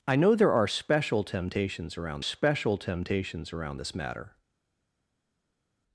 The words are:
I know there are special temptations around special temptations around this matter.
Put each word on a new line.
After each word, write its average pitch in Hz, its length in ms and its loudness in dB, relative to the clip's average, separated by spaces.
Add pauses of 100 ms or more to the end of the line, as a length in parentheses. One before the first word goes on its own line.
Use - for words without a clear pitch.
I 131 80 4
know 180 180 6
there 208 180 6
are 104 160 4
special 147 560 0
temptations 90 720 -4
around 80 280 -6
special 135 580 0
temptations 90 720 -4
around 73 280 -8
this - 160 -10
matter. 62 420 -10 (1600)